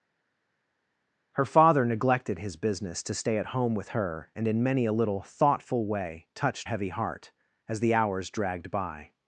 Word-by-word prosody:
Her 140 Hz, -, +2 dB
father 160 Hz, -4 st, +7 dB
neglected 125 Hz, +2 st, +1 dB
his 100 Hz, -6 st, -8 dB
business 95 Hz, -2 st, -3 dB
to 105 Hz, -, -5 dB
stay 110 Hz, +3 st, 0 dB
at 95 Hz, -, -4 dB
home 120 Hz, +2 st, 0 dB
with 100 Hz, -3 st, -4 dB
her, 90 Hz, -8 st, -4 dB
and 110 Hz, +1 st, -3 dB
in 110 Hz, +2 st, +2 dB
many 130 Hz, -2 st, +2 dB
a 105 Hz, -, +1 dB
little, 105 Hz, -4 st, 0 dB
thoughtful 130 Hz, -4 st, +1 dB
way 90 Hz, -6 st, -5 dB
touched -, -, -2 dB
heavy 105 Hz, -4 st, -4 dB
heart, 90 Hz, -, -5 dB, 0.4 s
as 110 Hz, 0 st, -4 dB
the 115 Hz, 0 st, +3 dB
hours 95 Hz, -5 st, +1 dB
dragged 90 Hz, -5 st, -4 dB
by. -, -, -6 dB
110 Hz, 170 wpm, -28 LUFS, 95-120 Hz, 0.4 s, father